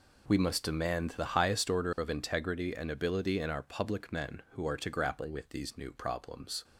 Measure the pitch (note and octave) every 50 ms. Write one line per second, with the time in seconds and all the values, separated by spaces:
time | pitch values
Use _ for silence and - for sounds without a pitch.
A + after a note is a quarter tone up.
0 | - - - - - - G#2 F#2+ F#2 E2+ E2 - - - D#2 D#2+ E2 E2+ F2 E2+
1 | E2+ E2 - - D#2+ - - F2 F2 F#2+ G#2 - - - F#2 F2+ F2 F2+ E2+ -
2 | D#2+ D2+ D#2 D2 C#2+ - - E2+ D#2+ F2+ F2 E2+ F2+ F2+ - B1 D#2+ D#2+ D2+ C#2+
3 | F2 E2+ F2+ F#2+ F#2+ G2 F#2+ F#2 D#2+ D#2+ D2+ C#2+ - _ - - G2 G2+ G#2 G2
4 | - - - E2 D2 - - - - - - - E2 D2+ C#2+ - - F2+ D2+ F2
5 | D2+ C2+ - - - D2+ D#2 C#2+ - _ - C2+ C2+ - - - C2+ B1+ - -
6 | - - A#1+ B1 - - - - - - - - - - -